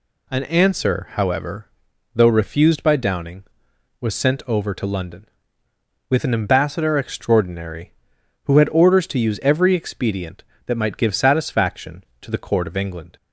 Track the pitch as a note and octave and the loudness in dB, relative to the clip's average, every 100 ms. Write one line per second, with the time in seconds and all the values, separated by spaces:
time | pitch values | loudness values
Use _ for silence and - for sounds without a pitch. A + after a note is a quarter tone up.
0 | _ _ _ C3 C3+ E3+ F#3+ F3+ G2+ F2 | _ _ _ -6 -2 2 2 2 -2 -2
1 | - - F#2+ F2 F2 G2+ - _ _ _ | -6 -2 -2 -2 -6 -10 -14 _ _ _
2 | _ G#2 A#2 A2 G#2 C#3+ D#3 D#3+ D#3 D3 | _ 4 4 4 0 2 2 4 0 0
3 | A2 F2+ E2+ F#2 _ _ _ _ _ _ | 0 -4 -8 -14 _ _ _ _ _ _
4 | A#2 - C3 C3 - A2 G2+ F#2+ G2+ F#2+ | -6 -2 -2 -2 -2 -2 -2 -4 -4 -4
5 | F#2 F2+ G2+ _ _ _ _ _ _ _ | -6 -12 _ _ _ _ _ _ _ _
6 | _ B2+ - A2+ G#2 C3 C#3+ - D#3 D3+ | _ -2 0 -2 2 2 2 -2 -2 -2
7 | - - - A2+ F#2 E2+ E2 D#2+ F2+ _ | -4 -10 2 2 2 -8 -10 -10 -14 _
8 | _ _ _ _ - C#3 D3+ E3 F3+ F#3+ | _ _ _ _ 2 4 4 4 4 4
9 | - C3 A2+ G#2 C#3 D3+ F#3 F3+ - - | 0 -2 -2 0 0 2 2 0 -4 -4
10 | A#2+ F#2+ E2+ - _ _ - A#2 A2 - | -4 -2 -8 -14 _ _ -6 -2 -2 0
11 | A2 - C3 D3+ - - F#2 - - D#2+ | -2 2 2 2 0 0 -2 -4 -16 -18
12 | _ _ - G#2+ - F#2+ F2 F#2 G2 F2 | _ _ -8 -8 -2 -2 -2 -6 -6 -8
13 | D#2 _ _ | -14 _ _